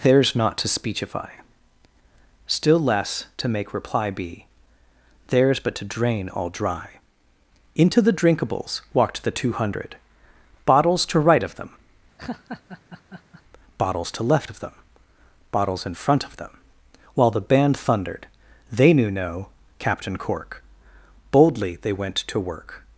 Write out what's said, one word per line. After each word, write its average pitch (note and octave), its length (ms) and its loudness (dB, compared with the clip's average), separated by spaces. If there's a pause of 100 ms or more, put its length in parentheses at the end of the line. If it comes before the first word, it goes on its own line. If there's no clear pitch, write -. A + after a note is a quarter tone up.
Theirs C3 320 6
not A2+ 240 0
to - 80 -4
speechify. - 600 -6 (1160)
Still D#3+ 320 2
less A2 460 -2 (120)
to - 100 -6
make G#2 260 -4
reply; G#2+ 360 -4
be F#2 380 -10 (800)
Theirs C3 320 2
but G#2+ 160 -6
to - 100 -10
drain A2 440 -2
all F2+ 200 -6
dry, F2 500 -6 (760)
Into F3+ 260 4
the G#3+ 100 4
drinkables D#3+ 720 0 (120)
Walked - 300 0
the A2+ 80 -2
Two A#2 220 -4
Hundred! G2+ 440 -6 (680)
Bottles D#3+ 420 4
to - 120 2
right D3+ 240 4
of F2+ 120 -8
them, - 220 -16 (2000)
Bottles F#2 360 -2
to - 100 -6
left C3 280 0
of - 120 -16
them. - 140 -12 (760)
Bottles F#2+ 340 -2
in F2+ 100 -8
front C#3 300 0
of - 120 -18
them. - 140 -14 (640)
While A#2 180 4
the G#2+ 80 -2
band C3+ 360 2
thundered; G2 520 -4 (420)
They C3+ 240 6
knew A#2 160 2
no" F#2 380 -6 (320)
Captain G2 360 -4
Cork", - 480 -8 (680)
Boldly A#2+ 500 4
they G#2+ 100 -2
went F#2+ 240 -6
to - 220 -6
work. - 460 -8 (140)